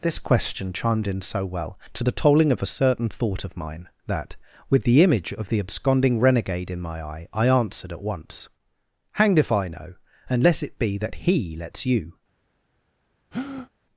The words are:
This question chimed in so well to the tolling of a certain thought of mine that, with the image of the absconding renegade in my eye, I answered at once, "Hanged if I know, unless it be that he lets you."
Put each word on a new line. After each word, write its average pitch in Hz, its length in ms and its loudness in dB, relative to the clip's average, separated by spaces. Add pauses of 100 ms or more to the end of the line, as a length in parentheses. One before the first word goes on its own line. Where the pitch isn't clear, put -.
This 165 160 -2
question - 560 0
chimed 110 340 0
in 95 140 -2
so 98 240 -4
well 87 320 -6 (160)
to - 100 -4
the 120 100 2
tolling 151 400 4
of 113 100 0
a 101 100 -2
certain 123 380 0
thought 104 340 -2
of - 140 -10
mine 80 320 -10 (180)
that, 82 300 -6 (340)
with 135 140 2
the 123 180 6
image 139 300 2
of 104 160 -6
the 110 100 0
absconding 127 640 2
renegade 98 500 2
in 90 100 -6
my 82 220 -8
eye, 78 300 -10
I 117 160 2
answered 110 440 0
at 85 100 -10
once, 95 480 -6 (600)
"Hanged 202 260 4
if - 120 2
I 98 180 0
know, 80 260 -12 (340)
unless 127 340 4
it - 140 -8
be 101 220 -2
that - 260 -6
he 95 320 0
lets 82 300 -8
you." 95 320 -2 (1800)